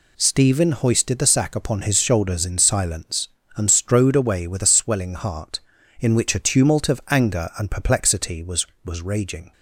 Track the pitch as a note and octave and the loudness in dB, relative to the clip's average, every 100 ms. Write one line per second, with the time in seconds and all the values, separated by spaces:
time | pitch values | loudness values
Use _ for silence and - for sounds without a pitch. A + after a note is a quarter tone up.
0 | _ - - - C3+ C3 F3 C#3 B2+ A2+ | _ -4 -2 4 2 4 0 0 0 0
1 | - B2 C#3+ - - A#2 - G#2 G#2+ G2 | -2 -2 0 0 -2 -8 -6 -4 -2 -2
2 | - A#2 F#2 F2 F2+ F2+ - G2+ F2+ E2 | 2 2 2 -4 -4 0 0 0 -4 -8
3 | - - - _ _ - G#2 - - B2 | -8 -8 -8 _ _ -4 0 0 4 4
4 | C3+ C#3 B2 F#2 E2+ F#2+ B2+ - - G#2 | 6 4 0 -2 -4 -2 2 2 2 -4
5 | F2+ F2+ A2+ D#2 D2+ - _ _ _ - | -4 -6 -6 -8 -12 -14 _ _ _ -2
6 | A#2 A2+ - F#2+ - C3 C#3 D3+ - C3+ | 2 2 2 -2 0 4 4 4 0 -4
7 | - C#3+ A#2 F2+ E2 - G2+ - - B2+ | 0 2 2 -2 -6 -8 -6 -4 0 0
8 | - G2 - E2 E2+ F2 - _ F2 E2 | 0 -2 -4 -8 -6 -6 -6 _ -12 -10
9 | F2 G#2 F#2 D#2+ E2 _ | -6 -4 -6 -10 -16 _